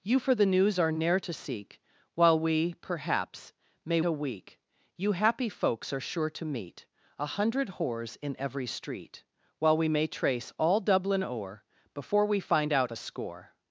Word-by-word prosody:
You 235 +7 +3
for 260 0 +3
the 210 -4 +4
news 190 +1 +4
are 160 -2 +4
ne'er 165 +4 +2
to 180 -3 -6
seek; 120 -9 -9 0.3
While 165 -1 +6
we, 160 +1 +1
perhaps, 175 -3 -3 0.3
may 165 0 +2
a 175 - +1
week; 140 - -5 0.4
You 205 +3 +1
happy 225 +5 +2
folks 130 - -2
are 135 - -2
sure 155 +3 -2
to 160 +1 -8
meet 120 - -7 0.3
A 145 - -2
hundred 220 - 0
whores 115 -8 -3
in 145 -2 -4
every 135 -1 -4
street; - - -8 0.4
While 155 0 +5
we 160 0 +2
may 155 0 +2
trace 125 -2 -1
all 180 +7 +4
Dublin 195 -1 +2
o'er 105 - -6 0.3
Before 205 +9 +2
we 205 -1 +1
find 150 -3 +1
out 130 -3 +3
a 115 - -6
score. - - -9
160 Hz, 175 wpm, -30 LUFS, 140-190 Hz, 0.4 s, While